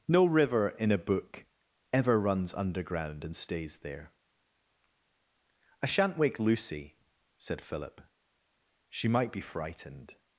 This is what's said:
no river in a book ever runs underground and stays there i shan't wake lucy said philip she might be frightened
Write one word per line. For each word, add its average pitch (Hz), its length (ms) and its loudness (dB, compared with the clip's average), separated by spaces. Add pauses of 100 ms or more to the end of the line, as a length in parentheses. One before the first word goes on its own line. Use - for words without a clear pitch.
no 180 180 6
river 127 440 4
in 107 220 0
a 101 60 6
book - 480 -2 (480)
ever 123 260 4
runs 95 340 0
underground 85 720 -4
and 80 120 -8
stays 82 440 -6
there 73 340 -12 (1700)
i 135 40 -2
shan't 190 320 0
wake 147 200 2
lucy 107 600 0 (380)
said - 240 -6
philip - 420 -10 (840)
she - 200 -4
might 120 240 0
be 98 80 -6
frightened 78 760 -10 (220)